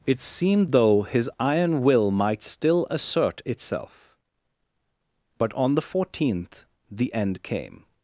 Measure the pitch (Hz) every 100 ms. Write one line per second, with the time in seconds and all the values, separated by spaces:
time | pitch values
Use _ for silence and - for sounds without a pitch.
0 | - 131 - - 180 202 180 131 110 104
1 | 98 120 117 - 131 156 175 156 127 127
2 | 101 98 101 107 - - 156 175 - 156
3 | - 165 113 - - 117 - 80 - -
4 | _ _ _ _ _ _ _ _ _ _
5 | _ _ _ _ 113 - 131 143 - 185
6 | 180 - 147 92 87 - _ _ _ 104
7 | 123 117 101 90 - 101 53 50 _ _